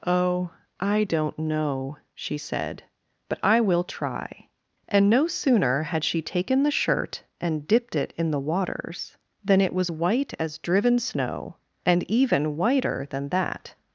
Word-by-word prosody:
"Oh! 180 0 +1 0.3
I 205 +3 +2
don't 160 -7 -1
know," 150 -3 -2 0.2
she 150 - -4
said; - - -5 0.4
"but - - -4
I 215 +4 +6
will 180 -6 +3
try." - - -7 0.4
And 200 -1 +5
no 260 +9 +5
sooner 215 - +2
had 160 0 -2
she 165 - +1
taken 190 - +1
the 295 - +3
shirt - - 0 0.2
and 155 -3 -2
dipped 235 -3 +2
it 145 - -1
in 165 -1 0
the 145 - 0
waters 165 +7 -4 0.3
than 195 -2 +5
it 190 -2 +2
was 185 -1 0
white 175 - 0
as 160 -1 -3
driven 205 +9 +3
snow, 250 +1 -4 0.3
and 175 0 +4
even 210 - +2
whiter 230 - +1
than 140 +1 -4
that. 185 +1 -2
180 Hz, 155 wpm, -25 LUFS, 155-220 Hz, 0.4 s, I